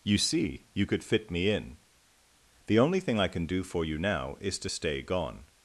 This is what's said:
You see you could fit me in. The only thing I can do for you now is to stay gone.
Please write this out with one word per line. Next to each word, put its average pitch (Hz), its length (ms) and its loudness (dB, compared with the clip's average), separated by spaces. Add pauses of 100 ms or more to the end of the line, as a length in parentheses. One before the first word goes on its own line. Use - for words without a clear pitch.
You 104 140 4
see 95 560 0
you 98 140 0
could 95 180 0
fit - 260 0
me 90 200 2
in. 73 260 -2 (920)
The 107 120 6
only 180 220 4
thing 120 180 0
I 92 80 4
can 85 180 -2
do 92 180 0
for 85 200 -2
you 78 160 -2
now 78 420 -2
is 98 200 -4
to 92 100 -6
stay 73 340 -4
gone. 65 420 -4 (200)